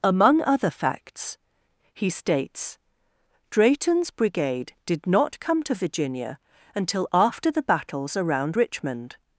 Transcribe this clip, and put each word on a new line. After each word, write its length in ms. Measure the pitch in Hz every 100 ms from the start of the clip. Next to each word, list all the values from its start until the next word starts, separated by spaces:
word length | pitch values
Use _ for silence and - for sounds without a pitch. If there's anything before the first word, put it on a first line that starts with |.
Among 380 | 196 185 214 311
other 300 | - 277 175
facts, 680 | - 139 - - - - - _ _ _ _ _
he 160 | - 190
states: 720 | - - 147 - - - - _ _ _ _ _ _ _
"Drayton's 580 | - 226 285 - 339 349
brigade 640 | - 220 175 139 127 127 _ -
did 180 | 165
not 340 | 180 190 285 -
come 220 | - 330
to 120 | 302
Virginia 640 | 180 175 - 139 127 117 - _ _ _
until 340 | - 185 196 185
after 380 | 180 226 - 320
the 100 | 302
battles 560 | 277 165 - 139 139 202
around 400 | 170 135 143 190
Richmond. 600 | - - 143 120 123 - _